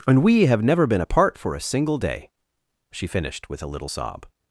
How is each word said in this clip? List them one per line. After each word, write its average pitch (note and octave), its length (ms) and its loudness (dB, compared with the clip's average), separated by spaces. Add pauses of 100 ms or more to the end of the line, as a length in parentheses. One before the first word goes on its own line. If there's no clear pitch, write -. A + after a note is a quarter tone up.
"And C3 160 6
we A3 240 6
have A2+ 160 2
never D#3 240 2
been G#2 140 0
apart E3+ 380 0
for D#2 200 -6
a - 40 -10
single D3 380 -4
day!" - 320 -6 (640)
She F2+ 160 -10
finished - 400 -6
with C#2+ 160 -12
a - 20 -10
little C#2+ 220 -10
sob. A#1 400 -10 (240)